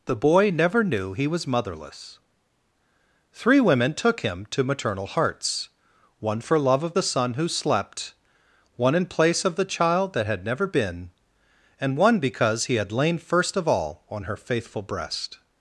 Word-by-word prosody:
The 130 - -2
boy 185 +10 +5
never 180 +7 +3
knew 95 - -3
he 140 +9 -1
was 170 +2 -3
motherless. 95 - -6 1.2
Three 265 +6 +5
women 140 - +4
took 235 +6 +1
him 90 +4 -4
to 135 +6 -1
maternal 120 -8 -3
hearts, - - -1 0.5
one 110 +1 -3
for 160 +7 +1
love 135 +1 +2
of 170 0 -4
the 190 - +1
son 130 -10 0
who 160 +7 -2
slept, 105 -11 -2 0.6
one 125 +3 +2
in 180 +1 +1
place 165 +1 +2
of 190 -3 0
the 195 - 0
child 185 +1 +1
that 110 - -1
had 100 -4 -4
never 125 - -1
been, 90 - -3 0.7
and 135 0 -1
one 215 +5 +5
because 115 - 0
he 125 - 0
had 105 -2 -2
lain 150 +9 +1
first 175 +3 0
of 185 -4 -2
all 75 - -1
on 105 -1 -9
her 105 - -6
faithful 115 -3 -6
breast. - - -6
135 Hz, 175 wpm, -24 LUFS, 110-175 Hz, 1.2 s, boy